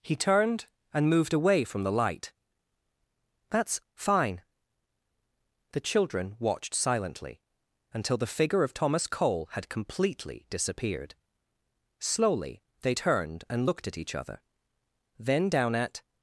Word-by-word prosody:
He 155 - -2
turned 210 +6 +3 0.3
and 150 0 +4
moved 165 -1 +4
away 175 +1 +5
from 100 -3 -5
the 95 - 0
light. 110 -6 -1 1.2
"That's - - +1
fine." 175 - +2 1.3
The - - -1
children 105 - 0
watched 115 -2 -2
silently - - -1 0.5
until 115 +3 0
the 120 -4 -3
figure 160 +5 +4
of 130 - -1
Thomas 160 +3 +1
Cole 80 -2 0
had - - -7
completely 185 - -4
disappeared. - - -3 0.9
Slowly, 225 -3 +1 0.2
they 125 -1 +1
turned 85 -9 0
and 120 +1 -1
looked 175 +6 -1
at - - -7
each 80 - -7
other. - - -8 0.8
Then 135 +11 +2
down 125 -9 +2
at 120 +1 -3
135 Hz, 125 wpm, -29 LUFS, 110-180 Hz, 1.3 s, away